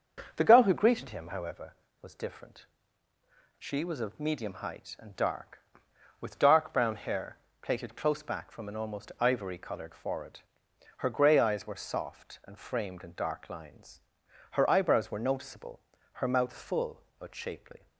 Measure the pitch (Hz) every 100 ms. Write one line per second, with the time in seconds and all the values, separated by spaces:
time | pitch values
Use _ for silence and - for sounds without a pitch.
0 | _ - - - - 240 208 175 226 233
1 | 139 85 82 92 85 - 82 _ _ _
2 | 98 - 104 - - - - _ _ _
3 | _ _ _ _ _ _ - 139 175 143
4 | 107 - 151 151 107 92 98 82 - -
5 | 110 - 98 78 - - _ - _ _
6 | - _ 117 - 143 156 - 135 117 107
7 | - 98 92 - _ _ - 120 120 -
8 | 151 151 - 95 - - 104 110 110 104
9 | - - 123 123 98 87 - 90 82 -
10 | 101 85 73 - _ _ _ _ - -
11 | 131 117 143 151 113 104 - 98 - 110
12 | 73 - - - - 101 - 123 101 92
13 | 90 87 82 80 - 85 78 - - -
14 | _ _ _ - - - 135 175 180 123
15 | 104 107 120 135 - - - - _ _
16 | _ - 123 127 127 - - 175 82 78
17 | _ _ 87 - - 85 - - _